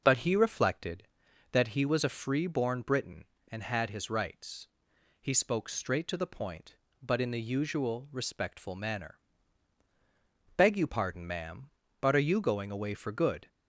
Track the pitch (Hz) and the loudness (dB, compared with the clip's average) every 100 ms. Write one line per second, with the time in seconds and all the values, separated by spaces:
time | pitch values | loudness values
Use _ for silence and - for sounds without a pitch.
0 | - 127 170 196 226 - 95 - 87 87 | 6 6 2 4 2 4 2 2 -6 -8
1 | - _ _ _ _ 127 117 107 139 156 | -14 _ _ _ _ 2 2 0 2 2
2 | 143 - - 143 180 147 123 123 117 139 | 2 -2 -2 0 0 0 0 -2 0 0
3 | - 78 - _ _ 113 101 117 113 101 | 0 -16 -20 _ _ -10 -2 -2 0 -4
4 | - 110 92 - - - - _ _ _ | -2 -2 -2 -8 -14 -14 -16 _ _ _
5 | _ _ - 127 - 117 - - - 135 | _ _ 0 0 0 -4 -4 -8 -2 -2
6 | 170 175 180 - 101 82 - _ _ _ | -2 -4 -4 -4 -6 -6 -16 _ _ _
7 | 127 120 123 120 113 131 151 156 127 117 | -2 0 0 -2 -2 -2 0 0 -2 -4
8 | 143 131 - - 92 - - 92 107 107 | -6 -6 -6 -4 -6 -4 -10 -6 -4 -4
9 | 80 - _ _ _ _ _ _ _ _ | -8 -18 _ _ _ _ _ _ _ _
10 | _ _ _ _ _ - 196 202 156 117 | _ _ _ _ _ 6 6 6 0 0
11 | 95 87 85 87 80 95 135 _ _ _ | -2 -4 -6 -6 -6 -12 -16 _ _ _
12 | 135 143 147 208 190 104 101 101 104 101 | 2 4 4 2 2 0 -2 -4 -4 -4
13 | - 107 160 82 - _ | -8 0 0 0 -10 _